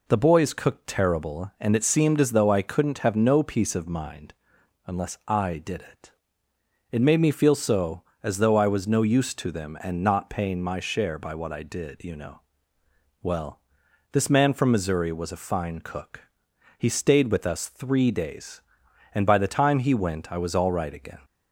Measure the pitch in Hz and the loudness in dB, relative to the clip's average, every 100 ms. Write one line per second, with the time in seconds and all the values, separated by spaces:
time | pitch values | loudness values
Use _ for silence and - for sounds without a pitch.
0 | _ 117 151 170 147 - 147 - - - | _ 2 6 6 4 0 -4 -4 -8 0
1 | 92 82 76 76 92 _ 107 110 - 156 | 0 0 -4 -8 -10 _ 0 0 2 2
2 | 156 151 127 113 104 101 - - 147 131 | 2 2 2 4 4 2 0 0 0 0
3 | 120 107 117 147 147 - 98 92 82 82 | 0 2 4 4 2 -2 -2 -2 -6 -8
4 | 73 73 73 _ _ _ _ _ - 90 | -8 -14 -20 _ _ _ _ _ -10 -6
5 | 87 - - 107 95 80 80 90 - _ | -6 -10 -2 -2 -2 -6 -8 -12 -12 _
6 | - _ _ _ _ _ _ _ _ 120 | -20 _ _ _ _ _ _ _ _ 2
7 | 135 165 160 - 147 139 - 104 85 82 | 4 4 2 4 4 4 0 0 0 -6
8 | _ _ 107 98 110 107 104 101 95 113 | _ _ -8 2 4 6 4 2 0 0
9 | 110 123 127 - 90 80 78 76 92 87 | 2 2 0 -6 -8 -8 -10 -10 -6 0
10 | 98 98 - - 101 90 90 92 - - | 0 0 -2 -4 -4 -4 -4 -6 -4 -4
11 | 98 78 82 80 82 76 78 90 78 - | -4 -4 -8 -8 -8 -10 -10 -10 -10 -12
12 | 87 78 71 - _ _ _ _ _ _ | -14 -12 -14 -18 _ _ _ _ _ _
13 | _ _ 90 85 73 - _ _ _ _ | _ _ -4 -4 -6 -14 _ _ _ _
14 | _ 139 - 139 143 135 131 113 92 90 | _ -2 2 4 4 2 2 2 0 0
15 | 85 82 82 85 - 95 85 82 - - | -2 -4 -8 -10 -6 -4 -4 -8 -10 -12
16 | - - _ _ _ _ _ _ 120 - | -12 -20 _ _ _ _ _ _ -2 0
17 | - 143 127 98 90 82 - - 131 135 | 4 4 4 0 -2 -6 -10 -12 -2 2
18 | 127 101 78 - - - _ _ _ _ | 2 0 -6 -10 -18 -20 _ _ _ _
19 | _ 107 98 101 98 - 143 143 127 123 | _ 0 4 4 4 2 2 2 2 0
20 | 90 78 - 87 87 90 92 87 76 71 | 0 -4 -6 -4 -2 0 0 0 -4 -8
21 | - 50 _ _ _ | -16 -20 _ _ _